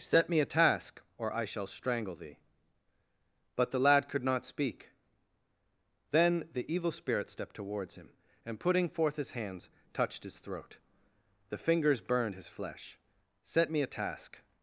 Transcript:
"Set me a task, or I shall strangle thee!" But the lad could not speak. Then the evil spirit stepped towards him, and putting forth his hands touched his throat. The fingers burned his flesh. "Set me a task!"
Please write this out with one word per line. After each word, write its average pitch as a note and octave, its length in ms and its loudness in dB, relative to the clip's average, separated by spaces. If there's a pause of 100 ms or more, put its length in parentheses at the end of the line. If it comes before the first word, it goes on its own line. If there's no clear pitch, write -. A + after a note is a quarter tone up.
"Set - 280 4
me E3+ 100 4
a C#3+ 60 4
task, D3 560 2 (160)
or A2 160 -2
I A#2 120 -2
shall G#2 220 -6
strangle A2+ 480 -4
thee!" D#2 240 -12 (1160)
But B2 160 2
the C3 80 -2
lad C#3 300 6
could C3 140 -2
not C3 220 0
speak. - 440 -4 (1200)
Then E3+ 440 4
the B2 180 -2
evil E3+ 200 0
spirit G#2+ 380 -2
stepped - 260 -8
towards G2+ 400 -6
him, E2+ 180 -16 (320)
and A2 140 -6
putting F3+ 300 2
forth D#3 260 0
his C#3+ 160 -4
hands G2 380 -6 (240)
touched - 300 -2
his G2 160 -10
throat. - 400 -10 (720)
The G#2+ 80 -4
fingers D3+ 440 2
burned A#2 340 0
his F2+ 160 -12
flesh. - 500 -10 (440)
"Set D#3+ 280 0
me D3+ 120 2
a C3 40 0
task!" - 540 -6 (220)